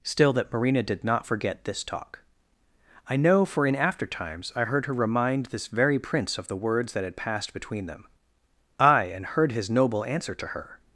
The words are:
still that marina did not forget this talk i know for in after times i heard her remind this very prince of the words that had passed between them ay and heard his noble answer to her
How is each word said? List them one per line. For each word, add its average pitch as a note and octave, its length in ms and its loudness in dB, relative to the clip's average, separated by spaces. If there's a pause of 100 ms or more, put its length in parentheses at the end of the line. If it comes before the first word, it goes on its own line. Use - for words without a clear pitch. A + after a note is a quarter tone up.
still C#3+ 300 4
that B2 180 0
marina B2 320 2
did G2+ 200 -4
not A2+ 220 0
forget G#2 400 -4
this - 180 -6
talk - 360 -10 (880)
i C3 100 0
know F3+ 280 6
for D3 200 0
in C#3 100 2
after C#3+ 300 0
times E2+ 500 -10
i A#2+ 100 0
heard B2+ 200 -2
her C#3 80 -4
remind A#2+ 540 0
this - 200 -8
very C3 320 2
prince - 380 -2
of - 100 -10
the G2+ 80 -4
words A2+ 380 -2
that G2 100 -2
had F2+ 120 -8
passed - 380 -6
between G2+ 320 -8
them E2 200 -14 (720)
ay C3+ 260 8
and F#2 200 -8
heard D#3 260 2
his G#2+ 180 -4
noble A2+ 360 2
answer C3+ 300 -4
to - 120 -8
her - 340 -10 (140)